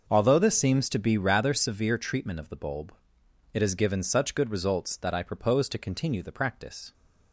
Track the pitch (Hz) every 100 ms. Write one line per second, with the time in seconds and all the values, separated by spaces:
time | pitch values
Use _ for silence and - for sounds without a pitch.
0 | _ 107 104 151 214 - 135 135 - 123
1 | 113 110 95 101 131 135 - 101 110 113
2 | - 131 120 82 76 73 76 71 80 -
3 | _ _ _ _ _ 110 104 92 107 95
4 | 90 127 139 - 123 101 95 92 - -
5 | 90 87 87 - 117 131 135 - - 92
6 | 165 104 90 - 131 - - - - _
7 | _ _ _